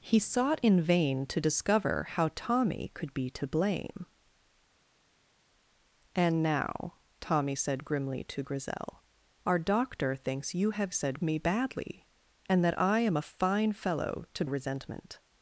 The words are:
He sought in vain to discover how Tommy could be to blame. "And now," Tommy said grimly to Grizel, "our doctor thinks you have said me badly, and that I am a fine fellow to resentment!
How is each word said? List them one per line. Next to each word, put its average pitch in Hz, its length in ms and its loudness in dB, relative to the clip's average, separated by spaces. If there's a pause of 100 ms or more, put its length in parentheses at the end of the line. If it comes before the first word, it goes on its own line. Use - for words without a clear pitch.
He - 160 4
sought 262 440 2
in 196 180 8
vain 151 460 2
to - 120 -2
discover 156 680 0
how 160 260 0
Tommy 240 600 0
could - 180 -6
be 127 160 -2
to - 160 -6
blame. 175 640 -2 (2000)
"And 165 280 4
now," 147 520 -2 (240)
Tommy 143 360 0
said 139 280 -2
grimly 139 420 -4
to - 180 -8
Grizel, - 580 -8 (440)
"our 180 140 2
doctor 165 560 0
thinks 135 400 -6
you 202 160 2
have 202 220 -4
said 135 320 -2
me 156 160 0
badly, - 680 -4 (420)
and 180 160 6
that 170 140 2
I 202 220 2
am 214 160 2
a 151 60 0
fine 208 500 0
fellow - 640 -4
to - 100 -2
resentment! 135 760 -6 (220)